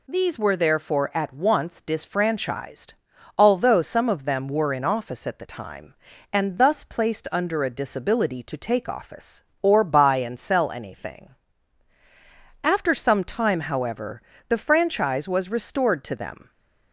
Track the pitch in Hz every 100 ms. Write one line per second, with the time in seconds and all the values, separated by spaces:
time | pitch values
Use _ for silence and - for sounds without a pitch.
0 | - 370 370 277 208 185 160 156 - 147
1 | 143 165 151 131 190 185 165 - - 156
2 | - 202 214 220 - - - - - -
3 | _ _ - - 208 185 247 202 151 233
4 | 247 165 135 135 135 147 147 131 139 220
5 | - 123 127 - - - - 73 76 _
6 | - - _ 202 196 185 262 294 - -
7 | 226 220 - 180 175 160 131 123 139 135
8 | 135 240 156 127 - 151 - 247 - -
9 | - - - - _ _ 196 214 185 147
10 | 143 135 120 123 - 185 147 120 104 90
11 | - - - _ _ _ _ _ _ _
12 | _ _ - - - - 294 392 - 285
13 | 262 208 180 - 220 175 143 135 123 113
14 | 104 110 _ - _ 233 - 311 339 -
15 | 139 131 175 185 185 226 - - 254 160
16 | - 135 85 - - _ _ _ _